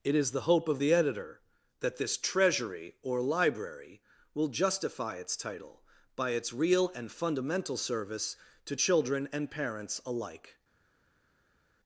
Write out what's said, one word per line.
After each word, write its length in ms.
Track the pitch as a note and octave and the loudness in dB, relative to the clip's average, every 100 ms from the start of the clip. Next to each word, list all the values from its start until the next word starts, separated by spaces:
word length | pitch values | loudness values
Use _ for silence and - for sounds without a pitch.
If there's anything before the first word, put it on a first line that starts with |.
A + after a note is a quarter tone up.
It 120 | C#3 | 4
is 160 | D3 C3+ | 2 2
the 100 | C3 | 0
hope 260 | D3+ E3+ D#3+ | 4 4 4
of 120 | C3+ | 2
the 160 | C#3+ | 4
Editor 480 | E3+ D3+ G#2 D#2 - _ _ _ _ | 6 4 0 -8 -14 _ _ _ _
that 160 | - - | -4 -2
this 200 | B2 - | -4 -2
"Treasury" 760 | - F#3 F#3+ D3+ A2+ F2 E2 _ | 0 4 4 4 -2 -6 -12 _
or 180 | C3 B2 | -2 0
"Library" 800 | B2+ E3 E3+ A2 F#2 D2 D2+ G2+ _ _ _ | 2 4 2 2 -8 -10 -16 -20 _ _ _
will 140 | D3 D3+ | -2 -2
justify 720 | A2+ F#3+ - D3+ - A2+ F#2 | 2 0 0 -4 -4 -6 -6
its 180 | F2+ | -8
title 480 | - A#2 F#2 D2 - _ _ _ | -6 -6 -8 -14 -20 _ _ _
by 160 | - B2+ | -4 0
its 220 | A#2+ A#2+ | 0 -2
real 400 | B2 E3+ F3+ F3+ | 0 4 4 4
and 160 | B2+ A2+ | -2 -10
fundamental 640 | - E3+ C#3 C3+ F#3 F#3+ B2+ | -4 -2 0 0 -2 -2 -4
service 600 | - A#2 G2+ G#2+ - - - _ | -2 -2 -2 -6 -6 -8 -20 _
to 120 | - | -8
children 520 | D3 - F3 B2+ C#3 C#3 | -2 4 4 4 -2 -2
and 160 | D3 D3 | -4 -6
parents 500 | D3+ C3 G#2+ G#2 - | -4 -4 -4 -8 -8
alike. 540 | - A#2+ G2+ D#2+ - - _ _ _ _ _ _ _ _ _ _ _ _ | -6 -6 -6 -10 -20 -20 _ _ _ _ _ _ _ _ _ _ _ _